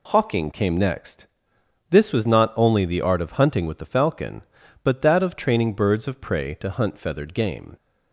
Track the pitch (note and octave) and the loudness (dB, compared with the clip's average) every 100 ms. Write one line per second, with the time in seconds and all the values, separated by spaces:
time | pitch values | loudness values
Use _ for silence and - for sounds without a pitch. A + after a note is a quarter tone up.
0 | - G#3+ G#3+ F#2+ D#2 - G2 E2+ F#2+ - | 2 0 0 -4 -4 -2 -2 2 0 -2
1 | - - - _ _ _ _ _ _ F#3 | -12 -20 -20 _ _ _ _ _ _ 4
2 | A3 B2+ A2 A2+ A2+ - A#2 G#2+ F2+ F2 | 4 -2 2 4 4 2 2 2 0 0
3 | E2+ F2+ E2+ - C#3+ G2+ E2 D#2 D#2+ B2+ | 0 -2 -2 0 0 0 -4 -6 -4 -2
4 | D#3 - A1+ G#1+ _ _ - _ - C3 | -2 -4 -12 -12 _ _ -20 _ -2 2
5 | D3+ F3 F#3 - - A#2 A2+ G2+ G2+ G#2+ | 4 4 0 -4 0 2 0 0 0 0
6 | C3+ C3 - F2 C#2 D2+ G2 G#2+ G#2 - | -2 -12 -4 -4 -4 -8 -8 -4 -4 -4
7 | E2+ C#2+ D2+ F2 G#2+ A#1 G1+ - _ _ | -8 -8 -8 -4 -4 -6 -14 -20 _ _
8 | _ | _